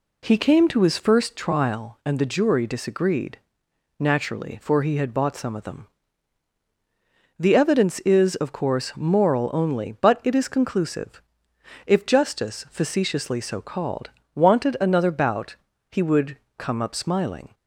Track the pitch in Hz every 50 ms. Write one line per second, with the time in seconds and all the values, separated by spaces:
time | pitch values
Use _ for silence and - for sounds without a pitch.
0 | _ _ _ _ - - 220 214 - 269 302 330 339 320 - 240 190 165 - -
1 | _ - 220 240 233 - _ - - - - 151 139 123 107 113 113 113 110 _
2 | _ 143 143 131 139 127 - 180 214 226 170 127 117 110 127 120 - - 107 -
3 | 160 190 175 123 - - - _ _ _ _ _ _ _ _ _ _ _ _ _
4 | 147 147 143 147 - - 113 107 - - - - _ - 151 147 143 156 151 143
5 | 143 127 113 135 139 143 - - - 123 107 107 - 92 - - 101 _ _ _
6 | _ _ _ _ _ _ _ _ _ _ _ _ _ _ _ _ _ _ _ _
7 | _ _ _ _ _ _ _ - 160 196 - 233 285 320 302 262 208 180 - -
8 | - 196 190 190 190 185 - - 156 139 - - 147 135 131 127 - - - 135
9 | 151 160 185 208 208 175 135 123 120 - - 160 165 160 139 117 107 101 110 _
10 | - 208 247 - - 247 247 269 254 - - 269 254 - - 202 165 - - -
11 | - - - - _ _ _ _ _ _ _ _ _ - - - - - 202 196
12 | - - 247 269 294 - - - 113 107 - - - _ - - 160 - - 190
13 | 190 - - 143 - - 127 120 117 - 113 98 - - - 185 170 131 90 -
14 | - - _ _ _ _ _ 147 160 180 214 240 - 285 240 - 190 190 185 175
15 | 175 180 160 143 147 123 107 104 - - - _ _ _ _ _ _ _ - 196
16 | 180 156 156 151 139 143 139 _ _ _ _ - - - 120 117 117 110 - -
17 | - 165 175 190 180 113 82 73 - - _ _ _